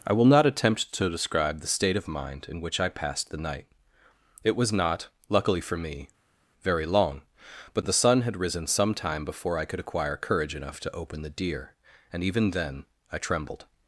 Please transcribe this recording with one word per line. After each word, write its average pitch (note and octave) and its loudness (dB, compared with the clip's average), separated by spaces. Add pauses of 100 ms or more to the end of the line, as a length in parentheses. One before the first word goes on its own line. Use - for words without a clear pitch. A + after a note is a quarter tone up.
I G2+ 0
will A2+ 6
not C#3+ 10
attempt - 2
to - 0
describe D#2 -2
the D2+ -8
state F#2+ 2
of G2 -4
mind C#2 -6
in E2+ -8
which E2+ -4
I F#2 0
passed - -6
the D#2+ -6
night. D2+ -6 (800)
It A2 4
was A2 0
not, F2 0 (200)
luckily G2 4
for E2+ -4
me, E2 -8 (560)
very E2+ 0
long; E2+ 2 (500)
but - -2
the F#2+ 0
sun B2 6
had A#2 -4
risen E2+ -2
some G#2 2
time D2+ -4
before E2 -4
I D#2 -2
could - -6
acquire D2 -2
courage D#2 -2
enough C#2 -8
to - -8
open D#2 -8
the D2+ -10
deer, D2+ -4 (400)
and E2+ -4
even G2 2
then D#2 -4 (260)
I E2 -6
trembled. - -4 (240)